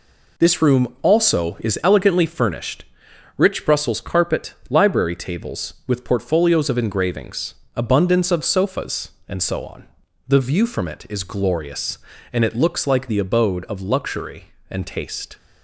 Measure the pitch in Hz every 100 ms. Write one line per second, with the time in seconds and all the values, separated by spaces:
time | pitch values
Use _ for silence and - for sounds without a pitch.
0 | _ _ _ _ 170 - 156 131 123 -
1 | 165 220 - 90 85 - 117 101 180 202
2 | 196 180 160 - 113 69 - - - _
3 | _ - - - 180 - - 147 - 110
4 | - 170 170 - - - - 135 202 139
5 | 85 85 - 85 80 69 - - - 123
6 | - 120 - 165 175 165 143 120 113 98
7 | 92 80 57 - - - _ - 120 135
8 | 175 180 180 170 - 190 196 - - -
9 | - _ - 95 - 80 - - - _
10 | _ _ - 139 123 160 226 - 87 76
11 | - 101 92 101 98 85 71 67 - -
12 | - - - 120 113 113 160 - 139 131
13 | 127 104 95 117 110 90 - 98 98 135
14 | - - 78 71 - _ _ 95 92 -
15 | 73 - - - _ _